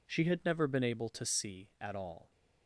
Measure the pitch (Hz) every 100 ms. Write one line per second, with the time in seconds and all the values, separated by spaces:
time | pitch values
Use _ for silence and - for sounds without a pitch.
0 | - - 165 175 170 165 147 135 123 117
1 | 113 - 123 - 107 92 98 _ 104 98
2 | 92 82 - _ _ _